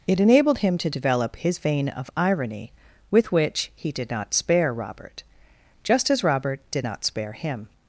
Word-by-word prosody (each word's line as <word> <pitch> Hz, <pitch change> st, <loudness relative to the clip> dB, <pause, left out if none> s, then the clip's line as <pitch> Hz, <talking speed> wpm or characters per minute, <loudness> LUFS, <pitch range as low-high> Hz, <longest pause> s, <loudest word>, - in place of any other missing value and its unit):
It 190 Hz, 0 st, +2 dB
enabled 265 Hz, +7 st, +6 dB
him 190 Hz, -4 st, +1 dB
to 165 Hz, -, -1 dB
develop 130 Hz, -5 st, -1 dB
his 175 Hz, +1 st, -2 dB
vein 145 Hz, -3 st, -1 dB
of 130 Hz, -1 st, -8 dB
irony, 125 Hz, -, -2 dB, 0.4 s
with 225 Hz, -1 st, +4 dB
which 160 Hz, -3 st, +1 dB
he 160 Hz, -, -6 dB
did 125 Hz, -3 st, -7 dB
not 105 Hz, -4 st, -6 dB
spare 170 Hz, -6 st, +3 dB
Robert, 115 Hz, -3 st, -11 dB, 0.6 s
just 245 Hz, +5 st, +3 dB
as 275 Hz, -7 st, +2 dB
Robert 135 Hz, -3 st, 0 dB
did 135 Hz, -4 st, -3 dB
not 120 Hz, -4 st, -7 dB
spare 105 Hz, -1 st, -3 dB
him. 120 Hz, -9 st, -7 dB
150 Hz, 175 wpm, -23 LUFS, 125-180 Hz, 0.6 s, enabled